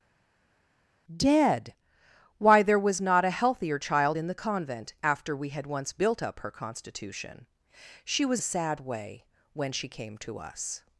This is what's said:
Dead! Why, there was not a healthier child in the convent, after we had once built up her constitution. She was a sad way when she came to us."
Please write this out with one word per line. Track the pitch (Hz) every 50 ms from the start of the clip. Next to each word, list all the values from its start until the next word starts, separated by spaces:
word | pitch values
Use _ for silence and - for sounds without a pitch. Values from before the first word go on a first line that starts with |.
| _ _ _ _ _ _ _ _ _ _ _ _ _ _ _ _ _ _ _ _ _ - 165
Dead! | 170 - 269 294 311 294 226 143 117 110 - - _ _ _ _ _ _ _ _ _ _ _ _ _
Why, | 208 214 214 214 202
there | 202 208 202
was | 196 202 190 -
not | 196 185 180 180 180
a | 185 180
healthier | - 240 247 254 - 185 160 147
child | 139 - - 160 147 143 143 156
in | 160 160
the | 170 185
convent, | - - 226 208 190 160 135 123 113 107 - _ _ -
after | 151 143 - _ - 147
we | 135 147 139
had | 139 156 139
once | 139 147 139 139 -
built | - - 185 220 233 - 147
up | 104 - -
her | - 104
constitution. | - - 120 110 113 - - - - - 110 98 98 - - - - - 123 _ _ _ _ _ _ - - - - - _
She | - - - 285
was | 262 254
a | 208 - -
sad | - 180 165 156 151 147
way | 135 131 123 110 104 104 101 123 _ _ _ _ _ _ _
when | 151 143 135
she | 135 - -
came | 127 - - 117 110 107 107
to | - - 110
us." | 98 80 - - - - - - - _ _ _